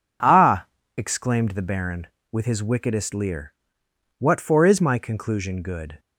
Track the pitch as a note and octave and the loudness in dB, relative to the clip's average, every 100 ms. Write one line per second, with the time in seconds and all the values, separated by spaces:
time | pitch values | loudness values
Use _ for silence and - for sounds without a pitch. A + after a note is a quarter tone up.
0 | _ _ B2 F3+ D#3+ F#2+ - _ _ - | _ _ 4 6 6 4 -4 _ _ -10
1 | G#2 - B2+ A#2 A2+ F#2+ F#2 F#2+ F2+ F2 | -6 -6 -2 0 0 -2 -4 -4 -4 -6
2 | E2 _ _ A2 B2 G#2+ G#2 A#2+ B2 G#2+ | -12 _ _ -6 -4 -4 -2 -4 -2 -4
3 | - G#2 G2+ D#2+ C#2+ _ _ _ _ _ | -4 -4 -4 -6 -10 _ _ _ _ _
4 | _ _ C3 E3+ - D#3 F3 G3+ D#3+ B2 | _ _ 0 0 2 4 6 4 2 0
5 | - G#2+ - G#2+ F#2 F#2 F2 F2 D#2 D#2 | -4 -8 -4 -4 -4 -8 -8 -8 -10 -16
6 | _ | _